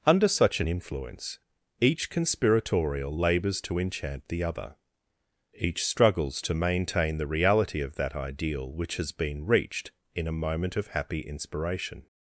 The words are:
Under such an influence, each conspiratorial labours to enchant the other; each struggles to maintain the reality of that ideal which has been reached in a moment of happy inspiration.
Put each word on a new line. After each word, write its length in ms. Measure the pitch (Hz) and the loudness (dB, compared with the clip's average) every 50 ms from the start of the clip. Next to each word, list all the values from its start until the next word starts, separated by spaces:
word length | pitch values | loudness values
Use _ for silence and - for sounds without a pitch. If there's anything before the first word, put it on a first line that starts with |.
| _ | _
Under 240 | - 170 190 214 | 6 6 6 6
such 320 | 196 - - 117 101 - - | 4 6 6 6 4 6 2
an 80 | 85 | 0
influence, 720 | 80 85 90 - - 69 69 65 60 - - - - - _ _ _ _ _ _ _ _ _ | 0 0 -2 -4 -6 -6 -6 -6 -8 -10 -12 -12 -12 -14 _ _ _ _ _ _ _ _ _
each 280 | 123 131 165 - - - | 4 4 4 2 -6 -4
conspiratorial 1080 | - 170 170 - - _ 131 107 110 113 - - 104 90 80 73 71 71 69 71 78 82 | -2 -2 -2 -2 -2 _ 4 4 4 4 2 2 2 2 2 0 -2 -2 -4 -4 -2 2
labours 440 | 87 87 87 87 90 98 95 - | 2 4 4 4 2 0 -4 -4
to 160 | - - 90 87 | -6 -4 -2 0
enchant 500 | 92 92 - - - 69 69 67 - - | 0 -2 -4 -4 -6 -6 -6 -8 -6 -6
the 140 | 85 85 | -4 -2
other; 340 | 87 85 80 - 50 52 - _ _ _ _ _ _ _ _ _ _ _ _ _ _ _ _ | -2 -2 -2 -6 -10 -10 -14 _ _ _ _ _ _ _ _ _ _ _ _ _ _ _ _
each 280 | - 92 87 85 - - | -2 -2 -2 -2 -2 -4
struggles 560 | - - - 120 110 92 87 78 69 - - | -4 4 6 6 6 6 2 -4 -4 -4 -6
to 140 | - - 85 | -4 -4 -2
maintain 640 | 80 87 87 90 90 92 - - 90 80 80 78 | 0 0 0 0 0 -2 0 0 0 0 0 0
the 120 | 78 76 71 | -4 -4 -2
reality 500 | 78 78 87 95 104 110 101 - - 78 | 0 2 4 4 4 4 2 0 -2 -4
of 160 | 69 67 - | -4 -4 -4
that 180 | - 69 65 | -4 -4 -4
ideal 600 | - 73 67 69 69 76 80 78 73 67 65 65 | -2 -6 -6 -6 -6 -4 -4 -2 -2 -4 -6 -6
which 240 | 67 80 85 - - | -4 -6 -6 -4 -4
has 160 | - 82 73 | -6 -6 -6
been 340 | - - 82 73 73 73 76 | -4 -4 -4 -4 -4 -6 0
reached 460 | 98 120 101 - - - - - - _ _ _ _ | 2 2 2 2 -2 -10 -10 -10 -12 _ _ _ _
in 140 | _ 85 80 | _ -6 -4
a 140 | 82 80 80 | -4 -2 -2
moment 340 | 80 78 80 80 90 92 - | -2 -2 -2 -2 -2 -2 -2
of 140 | 104 98 - | -4 -6 -4
happy 320 | - 80 71 _ 82 78 | -6 -6 -4 _ -6 -6
inspiration. 840 | - 60 73 69 - - - 76 80 85 92 95 - - - 65 - _ _ _ | -6 -8 -10 -10 -10 -8 -6 -4 -4 -4 -4 -4 -6 -10 -12 -14 -18 _ _ _